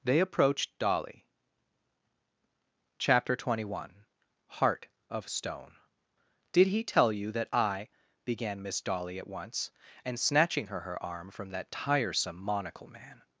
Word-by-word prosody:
They 130 +5 +5
approached 140 -6 +2
Dolly. - - -1 1.7
CHAPTER 125 +1 +4
twenty 110 -5 -2
one, 100 +3 -12 0.4
HEART - - +1 0.2
OF - - -5
STONE - - -5 0.8
"Did 180 +1 +9
he 215 +4 +1
tell 120 - +5
you 105 0 -4
that 115 0 -2
I,?" 100 0 +1 0.4
began 110 -5 -3
Miss 100 -2 -2
Dolly 90 0 -3
at - - -11
once, - - -4 0.3
and 125 -1 -4
snatching 150 -6 +4
her 100 - -5
her 90 -1 -7
arm 85 +1 -7
from 95 -1 -10
that 95 -1 -6
tiresome 130 -11 +1
monocle 100 -3 -4
man. - - -17
105 Hz, 135 wpm, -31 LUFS, 95-125 Hz, 1.7 s, Did